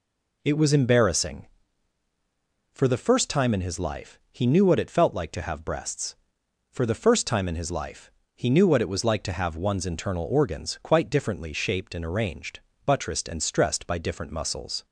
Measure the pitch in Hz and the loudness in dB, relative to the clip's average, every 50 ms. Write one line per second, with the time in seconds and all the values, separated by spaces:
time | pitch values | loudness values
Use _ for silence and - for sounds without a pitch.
0 | _ _ _ _ _ _ _ _ _ 143 147 147 156 143 147 147 127 117 123 120 | _ _ _ _ _ _ _ _ _ 0 2 4 4 4 4 4 4 6 6 6
1 | 113 92 80 - - 78 76 - - _ _ _ _ _ _ _ _ _ _ _ | 6 4 4 0 -4 -4 -8 -12 -16 _ _ _ _ _ _ _ _ _ _ _
2 | _ _ _ _ _ _ _ _ _ _ _ _ _ _ _ - 139 123 123 110 | _ _ _ _ _ _ _ _ _ _ _ _ _ _ _ 0 0 0 0 0
3 | - - 247 254 - - - 151 127 123 110 92 87 92 85 - 90 76 71 67 | 2 2 2 2 2 -2 -2 0 2 2 0 0 -2 -4 -6 -4 -6 -6 -6 -8
4 | - - - _ _ _ _ - 127 120 143 185 208 185 160 113 92 - - - | -12 -16 -20 _ _ _ _ 0 2 4 4 6 6 6 4 2 0 0 2 2
5 | 170 - - 95 85 - - - 80 82 80 76 78 - 78 67 64 - - - | 2 2 2 -4 -8 -6 -8 -8 -6 -6 -6 -6 -6 -6 -6 -6 -6 -10 -10 -8
6 | - - - _ _ _ _ _ _ _ _ _ _ _ _ - 127 110 110 - | -10 -12 -12 _ _ _ _ _ _ _ _ _ _ _ _ -2 0 0 -2 2
7 | - 220 240 - - - 123 101 95 90 80 82 85 82 85 78 71 69 - - | 4 4 4 4 2 0 -2 0 0 -2 -4 -4 -4 -4 -4 -6 -6 -8 -12 -18
8 | - _ _ _ _ _ _ _ - 123 127 165 208 185 151 120 107 82 98 92 | -20 _ _ _ _ _ _ _ 0 2 4 6 6 6 4 2 2 0 -2 -2
9 | - 113 110 101 - - 87 90 90 85 80 80 90 101 101 95 85 92 82 80 | 0 0 0 0 -2 -6 -4 -2 -4 -4 -4 -2 -2 -2 -2 -2 -2 -4 -6 -4
10 | - 104 92 87 82 - 120 147 147 107 80 - - - - - - - 160 165 | -4 -4 -4 -4 -4 0 2 2 2 0 -2 -8 -8 -10 -12 -12 0 2 2 2
11 | 131 113 - 143 - - 98 71 80 80 76 - - - 101 92 92 _ - 85 | 2 0 -2 -2 0 -2 -6 -6 -8 -8 -6 -4 -2 -2 -2 -2 -4 _ -8 -8
12 | 82 82 85 110 117 90 - - - - - - _ _ _ _ _ - 139 127 | -6 -4 -2 -2 -2 -4 -6 -8 -14 -14 -16 -16 _ _ _ _ _ 0 0 0
13 | - - 80 - - - 85 80 - - - - 131 80 - - - - 87 87 | 0 -6 -6 -6 -6 -6 -6 -6 -6 -2 0 0 0 0 0 -6 -4 -6 -6 -4
14 | 82 92 85 - 85 71 76 80 73 - - 71 - - - - _ _ | -4 -6 -6 -6 -10 -8 -6 -6 -6 -6 -6 -8 -8 -10 -10 -10 _ _